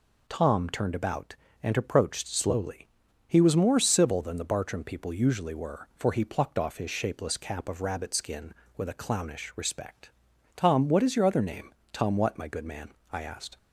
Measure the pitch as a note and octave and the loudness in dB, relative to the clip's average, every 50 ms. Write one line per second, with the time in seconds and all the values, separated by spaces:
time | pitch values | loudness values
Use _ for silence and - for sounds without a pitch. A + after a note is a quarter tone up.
0 | _ _ _ _ _ _ - - E3+ D3 A2+ F2 F2 E2+ - - G#2+ F#2 E2+ F2 | _ _ _ _ _ _ 0 4 6 6 6 4 0 -4 -4 -4 -4 -4 -2 -2
1 | - G2 E2+ - - _ - _ _ _ _ _ - A2 A2 B2+ - - - C#3+ | -4 -4 -4 -6 -8 _ -20 _ _ _ _ _ -2 0 0 0 0 4 4 4
2 | G2+ E2 - - - - - - - G2 - D#2+ - - - - - _ _ _ | 4 4 -2 -10 -10 -6 -6 -2 0 0 0 0 -2 -6 -12 -14 -20 _ _ _
3 | _ _ _ _ _ _ - E3+ E3+ E3+ D3+ E3 F3+ A3+ C#4 C#4 - - - - | _ _ _ _ _ _ 6 6 8 8 6 6 4 6 4 4 4 4 6 4
4 | F3 B2+ G2 F2+ D#2+ E2+ E2+ F2 E2 D#2+ G#2+ G2+ G2 - - F2 D2+ - F#2+ E2+ | 6 4 4 -2 -2 -4 -6 -8 -4 -2 -2 -2 -2 -2 -6 -8 -6 -8 -10 -8
5 | - F2 E2+ F2+ A#2 C3+ B2+ G2+ E2 D#2+ D#2+ D#2 E2 D2+ C#2+ - - _ _ _ | -8 -8 -2 2 2 2 2 0 -4 -8 -8 -8 -8 -8 -10 -12 -16 _ _ _
6 | - B2 - A#2+ G#2+ - - - C#3 - _ - E2 D#2 - - F#2 D#2+ - - | 0 0 2 2 -2 0 0 -2 -2 0 _ -2 -2 -2 -4 -8 -8 -8 -6 -4
7 | - G2+ F2 - G2 D#2+ - - - - G#2 F2+ - - F2+ E2+ F#2+ G2 F#2+ F2+ | -4 -6 -6 -6 -6 -6 -6 -8 -6 -8 -8 -8 -6 -8 -8 -6 -4 -4 -4 -6
8 | F2 - - - - - D#2+ D2 D#2+ E2 - _ _ _ _ - G2+ F2 - - | -6 -6 -6 -6 -6 -6 -12 -10 -12 -14 -18 _ _ _ _ -8 -8 -8 -8 -10
9 | - - A#2 F#2+ F2 D#2 C#2+ - - - - - E2 - - - - - _ _ | -6 -4 -4 -4 -4 -8 -10 -12 -14 -12 -12 -8 -8 -6 -8 -8 -14 -16 _ _
10 | - - _ _ _ _ _ _ _ _ _ - - F3 D3+ C3 C#3 D3 D#3 F#3+ | -20 -20 _ _ _ _ _ _ _ _ _ 2 4 4 6 6 4 4 4 4
11 | B3+ C4 - A#3+ F#3+ F#3+ F#3+ D#3 G#2 F2 - - - - _ _ _ _ - - | 4 2 2 2 2 4 4 2 0 0 -4 -10 -14 -16 _ _ _ _ -4 -2
12 | A2+ G#2 G2+ G2 G#2+ A2+ - - D#2+ D#2 - E2 D#2 E2 D#2 D2 D#2 D#2 - _ | 0 2 2 2 2 0 0 -4 -10 -8 -8 -8 -8 -8 -10 -10 -12 -14 -18 _
13 | _ _ - E2 D#2+ D2+ - - - - - _ _ _ | _ _ -10 -8 -8 -10 -12 -12 -14 -18 -18 _ _ _